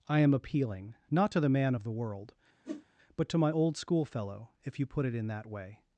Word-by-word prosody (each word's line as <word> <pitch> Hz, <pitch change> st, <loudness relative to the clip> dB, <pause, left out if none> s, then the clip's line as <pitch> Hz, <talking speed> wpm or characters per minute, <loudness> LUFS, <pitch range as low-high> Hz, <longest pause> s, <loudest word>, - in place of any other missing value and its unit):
"I 150 Hz, 0 st, +4 dB
am 145 Hz, -1 st, +7 dB
appealing, 115 Hz, -6 st, -2 dB, 0.2 s
not 195 Hz, +7 st, +4 dB
to 175 Hz, -, +2 dB
the 145 Hz, -, +3 dB
man 135 Hz, -1 st, +3 dB
of 120 Hz, -, -3 dB
the 115 Hz, -, -6 dB
world, 110 Hz, -3 st, -7 dB, 0.8 s
but 160 Hz, -, -1 dB
to 170 Hz, -, 0 dB
my 155 Hz, -1 st, +4 dB
old 160 Hz, -1 st, +1 dB
schoolfellow, 115 Hz, -, -3 dB
if 140 Hz, 0 st, -10 dB
you 140 Hz, -, -1 dB
put 140 Hz, +2 st, -2 dB
it 120 Hz, -2 st, -3 dB
in 110 Hz, -2 st, -4 dB
that 110 Hz, 0 st, -7 dB
way. 105 Hz, -1 st, -13 dB
130 Hz, 220 wpm, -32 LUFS, 110-150 Hz, 0.8 s, am